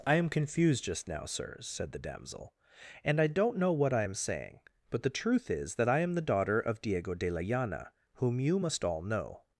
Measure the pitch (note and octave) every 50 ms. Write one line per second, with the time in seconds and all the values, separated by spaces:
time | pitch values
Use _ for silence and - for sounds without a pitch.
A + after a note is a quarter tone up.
0 | - C#3 D3+ E3+ E3+ D#3+ - D#3+ D3+ D3 - E3 E3+ E3 C#3 A#2 - - E2+ -
1 | - - D#2 C#2+ - - - - - - - - - - - - F2 D2+ C#2 C#2
2 | C#2 D2+ - - - C2 - - - - _ _ _ _ - - - - - -
3 | - C#3+ D3 D#3 D#3 D#3 D3+ F#3 G#3 A#3+ - F#3 F3+ F#3 E3+ D3 C#3+ C3 B2+ A2+
4 | G#2+ G2 F#2+ - - - F#2 C#2+ A1+ G1+ - - _ - _ _ _ _ - -
5 | - C#3 - - - A3+ B3 B3 - - F2+ D2 C#2+ F2+ - - A#2 A#2 C3 D3+
6 | F3 F3 F3 F3 D#3+ - G#2+ G2 F#2+ G2 G#3 A3+ - A#2 A2 - - A2+ F#2+ F2+
7 | E2+ F#2 F2+ E2+ F#2+ F2 F2 E2 F2 G2 A#2+ B2+ C3 G#2+ D#2+ A#1+ - - _ _
8 | _ _ _ - C3 B2 A#2+ B2+ C3+ D3 F3+ G3 F3+ D#3+ - - - F2 E2+ D#2+
9 | E2+ G2+ A2 G2+ D2+ G#1 G1+ - _ _ _